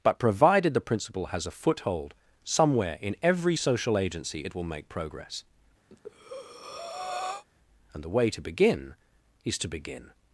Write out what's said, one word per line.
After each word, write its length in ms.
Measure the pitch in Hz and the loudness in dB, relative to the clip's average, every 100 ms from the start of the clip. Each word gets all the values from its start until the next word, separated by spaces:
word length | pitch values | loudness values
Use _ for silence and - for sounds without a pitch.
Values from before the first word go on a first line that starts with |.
But 140 | 110 - | 4 4
provided 560 | 117 101 156 196 175 | 2 6 6 6 4
the 80 | 117 | 0
principle 460 | - 110 - 95 87 | 0 -4 -2 -6 -4
has 180 | 90 | -4
a 60 | 85 | -6
foothold 640 | - - 160 - 85 73 - _ _ | -2 0 0 -2 -2 -6 -16 _ _
somewhere 540 | - - 156 127 90 76 | -4 4 6 4 0 -2
in 140 | 101 - | -6 0
every 340 | 170 180 170 | 2 2 0
social 440 | 165 - 120 - 101 | 2 2 0 2 0
agency 500 | 95 85 - 78 | 0 -4 -8 -8
it 100 | 73 | -8
will 80 | 92 | -6
make 260 | 85 76 - | -6 -8 -8
progress, 540 | - 80 - 76 - - _ _ _ _ - - _ - 523 - - - - 679 370 370 359 370 403 _ _ _ _ _ | -8 -8 -10 -12 -14 -14 _ _ _ _ -20 -20 _ -16 -16 -14 -18 -16 -12 -12 -10 -6 -6 -6 -8 _ _ _ _ _
and 100 | 78 | -12
the 60 | 78 | -2
way 200 | 110 117 | 2 2
to 120 | - | 0
begin 540 | 78 82 208 92 67 - _ _ _ _ 123 | -10 4 4 4 -6 -18 _ _ _ _ -6
is 120 | - | -4
to 80 | 90 | -6
begin. 440 | 80 71 65 - _ _ | -6 -8 -12 -16 _ _